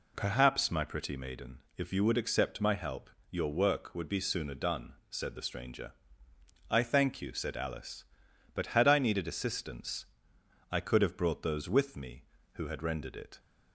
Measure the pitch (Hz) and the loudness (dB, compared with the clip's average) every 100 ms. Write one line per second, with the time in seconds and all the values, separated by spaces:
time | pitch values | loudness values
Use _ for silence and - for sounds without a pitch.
0 | _ - 101 117 135 - - 82 76 78 | _ -4 0 4 4 4 0 0 -2 -4
1 | - 69 65 64 62 62 _ - 87 95 | -4 -6 -6 -8 -12 -14 _ -8 -2 2
2 | 104 117 110 - 101 - 104 95 78 67 | 4 2 2 2 2 2 0 0 -4 -6
3 | - _ _ 85 76 76 98 73 - 85 | -10 _ _ 0 0 4 4 4 -4 -6
4 | 80 98 - 90 73 69 87 76 58 - | -2 -2 0 -2 -2 -2 -2 -2 -8 -18
5 | _ - 71 64 - - 62 60 57 - | _ -8 -6 -6 -8 -8 -10 -10 -12 -14
6 | _ - - - - _ - 113 123 139 | _ -20 -20 -20 -20 _ 0 2 4 4
7 | 139 - 65 - 76 60 67 58 - - | 2 0 -8 -4 -6 -4 -4 -6 -10 -14
8 | - _ _ _ _ - - 117 127 147 | -18 _ _ _ _ -6 0 4 6 6
9 | 123 98 80 - 120 - - 64 - - | 4 2 0 -4 -4 -4 -8 -10 -8 -10
10 | - _ _ _ _ _ _ 87 - 107 | -12 _ _ _ _ _ _ -2 4 4
11 | 95 - 87 73 82 76 80 117 135 - | 4 2 0 2 0 -2 2 2 2 -8
12 | 64 62 _ - _ - 78 76 82 80 | -10 -12 _ -20 _ -6 -6 -2 -2 -2
13 | 65 52 50 - _ _ _ | -4 -10 -14 -18 _ _ _